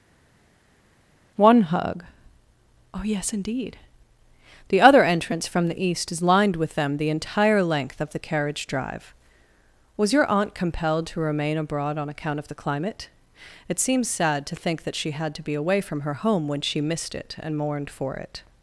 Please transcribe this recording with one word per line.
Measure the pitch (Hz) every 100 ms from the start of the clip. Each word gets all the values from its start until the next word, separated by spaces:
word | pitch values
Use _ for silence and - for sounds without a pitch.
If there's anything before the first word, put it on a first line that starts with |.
| _ _ _ _ _ _ _ _ _ _ _ _ _ -
One' | 208 240
hug | 170 175 - 175 - - - _ _ _ _ _ _
"Oh, | 190
yes, | 202 208 -
indeed, | 208 190 247 220 - - _ _ _ _ _ - - -
the | 190
other | 240 269
entrance | 165 170 - 165 -
from | 180 170
the | -
east | 185 170 -
is | 165
lined | 175 185 208 170
with | 156 -
them | 143 147
the | 151
entire | 156 - - 214 214
length | 175 151 131 -
of | 147
the | 156
carriage | - 156 147 147 -
drive. | 135 53 - - - _ _ _ _ _ _ _ -
Was | 208
your | 277 -
aunt | 202 208
compelled | - 180 - 160 160 165
to | -
remain | 156 151 147 156
abroad | 156 147 143 151
on | 147
account | 151 160 147
of | -
the |
climate? | 151 156 143 185 - - _ _ _ - - -
It | 175
seems | - 262 233
sad | - 160 147 139
to |
think | 160 180 160
that | -
she | - 160
had | 143 156
to | 151
be | 156 147
away | 156 202
from | 190 147
her | 147
home | 139 220 202 147
when | 143
she | - 156
missed | 151 165 - -
it | - -
and | 156 151
mourned | 147 147 143
for | - 135
it." | - - - - _